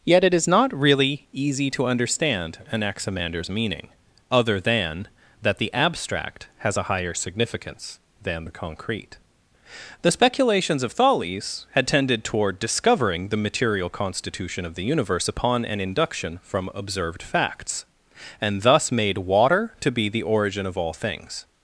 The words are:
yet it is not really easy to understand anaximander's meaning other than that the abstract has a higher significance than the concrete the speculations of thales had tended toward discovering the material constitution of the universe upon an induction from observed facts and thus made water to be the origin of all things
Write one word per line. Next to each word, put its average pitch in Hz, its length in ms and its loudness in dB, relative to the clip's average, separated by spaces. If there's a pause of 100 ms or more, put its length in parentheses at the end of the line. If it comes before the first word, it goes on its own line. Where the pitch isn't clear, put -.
yet 175 200 6
it 185 100 6
is 170 140 2
not 226 260 4
really 139 580 2
easy 139 400 0
to 135 140 0
understand 120 720 0 (120)
anaximander's 92 800 -4
meaning 95 400 -4 (420)
other 113 280 2
than 92 480 -2 (340)
that 104 160 2
the 110 160 -4
abstract 120 720 -4 (120)
has 104 160 0
a 98 80 0
higher 90 300 -2
significance - 880 -6 (220)
than 82 240 -6
the 76 80 -12
concrete - 680 -10 (840)
the 175 100 4
speculations 208 720 2
of 113 100 -4
thales 113 800 0
had 131 120 2
tended 127 380 2
toward 101 360 0
discovering 110 680 2
the 107 100 -2
material 104 520 -2
constitution - 760 -6
of 80 100 -8
the 87 80 -6
universe 107 440 2
upon 120 360 2
an 104 160 -2
induction 95 640 -2
from 95 320 -4
observed 95 480 -6
facts - 640 -4 (560)
and 101 220 0
thus 139 280 6
made 104 280 2
water 127 640 4
to 139 100 0
be 110 180 0
the 101 140 -2
origin 101 420 0
of 92 120 -4
all 82 160 -4
things - 520 -8 (180)